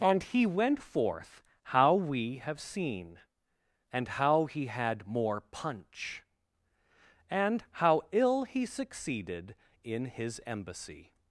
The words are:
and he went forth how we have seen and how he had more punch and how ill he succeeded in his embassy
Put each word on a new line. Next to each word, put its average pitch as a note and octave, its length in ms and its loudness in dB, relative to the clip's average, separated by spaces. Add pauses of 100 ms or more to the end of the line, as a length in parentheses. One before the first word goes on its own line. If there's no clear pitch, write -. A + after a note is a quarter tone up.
and F#3+ 220 4
he B3 240 2
went A3+ 340 2
forth F#2+ 600 -2 (180)
how C3+ 320 6
we C3+ 460 0
have D3 200 -8
seen F#2 600 -6 (720)
and B2+ 160 -4
how D3+ 400 2
he D3 180 -4
had A2+ 400 -4
more G#2+ 360 -2
punch - 840 -10 (1040)
and G3+ 420 0
how D#3+ 300 4 (100)
ill B3+ 340 4
he B3+ 200 -2
succeeded G2+ 920 -6 (280)
in A#2 220 -4
his A#2 420 -6
embassy F2+ 680 -10 (160)